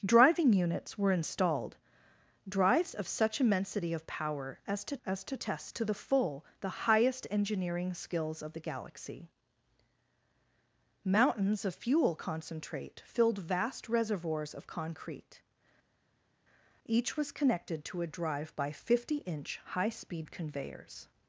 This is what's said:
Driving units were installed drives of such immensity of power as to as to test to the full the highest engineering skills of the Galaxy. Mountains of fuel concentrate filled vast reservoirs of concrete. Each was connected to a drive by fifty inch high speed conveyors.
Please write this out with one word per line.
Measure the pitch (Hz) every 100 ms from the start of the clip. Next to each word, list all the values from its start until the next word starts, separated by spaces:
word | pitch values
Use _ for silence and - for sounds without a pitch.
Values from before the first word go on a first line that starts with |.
Driving | 190 233 269 349 294
units | 196 175 170 - -
were | 196
installed | 185 160 - 180 139 117 - _ _ _ _ _ _ -
drives | 196 185 262 359
of | - -
such | - 220 -
immensity | 240 190 196 202 170
of | 165 -
power | - 156 147 135 127
as | - 202
to | - 277
as | - 190
to | -
test | 262 - 151 -
to | -
the | 208
full | 208 - 269 185 143 - _
the | 190 - -
highest | 220 247 262 -
engineering | 208 208 202 175 175 180
skills | 175 - 170 156 160
of | 156
the | 165
Galaxy. | 160 135 - - - 113 170 _ _ _ _ _ _ _ _ _ _ _ _ _ _ _ _ _
Mountains | 190 202 269 233 196 214
of | 196
fuel | - 233 302 247
concentrate | 160 - 160 - 160 - 143 139 -
filled | - - 233 208
vast | 165 180 226 - -
reservoirs | 226 214 196 165 156 151
of | - -
concrete. | - 165 160 - 147 _ - _ _ _ _ _ _ _ _ _ _ _ _ _ _ -
Each | 226 247 -
was | 285
connected | - 277 175 - 156
to | - 180
a | 170
drive | 170 165 147 156 -
by | 143
fifty | 147 - 240 - 294
inch | - 151 - - -
high | 180 208
speed | - - 170 156
conveyors. | - 156 143 139 - - - - _